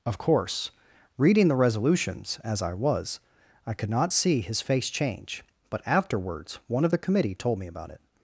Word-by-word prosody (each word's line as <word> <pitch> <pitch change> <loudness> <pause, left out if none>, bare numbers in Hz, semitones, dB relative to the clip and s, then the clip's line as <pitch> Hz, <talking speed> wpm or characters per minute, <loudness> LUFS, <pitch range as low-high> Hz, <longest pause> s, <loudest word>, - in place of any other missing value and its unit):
Of - - -4
course, - - 0 0.5
reading 190 +8 +6
the 145 - +3
resolutions, 130 +7 +1
as 110 -3 -3
I 85 -1 -4
was, 130 +7 -2 0.5
I 115 - -5
could 110 +1 -6
not 160 +11 +1
see 170 -9 +5
his 110 -1 -2
face 130 -2 0
change, - - -5 0.3
but - - -5
afterwards 95 - -2
one 125 +6 0
of 170 - +2
the 175 - +2
committee 185 - 0
told 115 +2 -2
me 95 - -10
about 85 - -13
it. - - -20
125 Hz, 180 wpm, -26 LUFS, 105-170 Hz, 0.5 s, reading